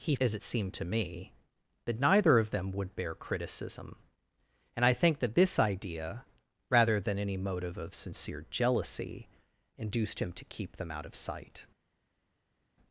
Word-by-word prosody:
He 150 Hz, -4 st, 0 dB
as 120 Hz, -4 st, +2 dB
it 105 Hz, -, -6 dB
seemed 105 Hz, -5 st, +3 dB
to -, -, -4 dB
me, 90 Hz, -2 st, -4 dB, 0.5 s
that 120 Hz, +2 st, -4 dB
neither 165 Hz, -, +6 dB
of 110 Hz, -1 st, +1 dB
them 95 Hz, -2 st, -4 dB
would 100 Hz, 0 st, -6 dB
bear 85 Hz, -3 st, -5 dB
criticism, -, -, -5 dB, 0.8 s
and 120 Hz, -, -1 dB
I 125 Hz, -, +7 dB
think 155 Hz, +4 st, +2 dB
that 120 Hz, -3 st, -3 dB
this 185 Hz, +1 st, +7 dB
idea, 95 Hz, +1 st, -2 dB, 0.4 s
rather 115 Hz, -4 st, +4 dB
than 100 Hz, 0 st, -3 dB
any 100 Hz, -1 st, -3 dB
motive 90 Hz, -2 st, -5 dB
of -, -, -8 dB
sincere 75 Hz, +1 st, +1 dB
jealousy, 125 Hz, 0 st, 0 dB, 0.5 s
induced 110 Hz, 0 st, -2 dB
him 90 Hz, -, -4 dB
to -, -, -4 dB
keep -, -, -10 dB
them 85 Hz, -4 st, -8 dB
out 75 Hz, -1 st, -8 dB
of -, -, -8 dB
sight. -, -, -2 dB
105 Hz, 160 wpm, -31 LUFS, 95-120 Hz, 0.8 s, I